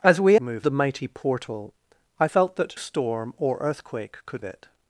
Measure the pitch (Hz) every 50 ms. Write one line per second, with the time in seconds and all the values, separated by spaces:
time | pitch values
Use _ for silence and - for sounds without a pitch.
0 | - 185 170 175 196 190 202 220 123 123 117 107 - 147 139 139 139 139 135 -
1 | 139 - _ - - 139 127 120 - - 110 107 104 - _ _ _ _ _ _
2 | _ _ _ _ 156 156 - 185 185 185 185 - 170 - - - - - - 156
3 | 131 117 113 113 113 120 - - 160 135 123 - - 147 151 - - - - 117
4 | 104 - - - _ - - 123 107 92 - _ - _ _ _ _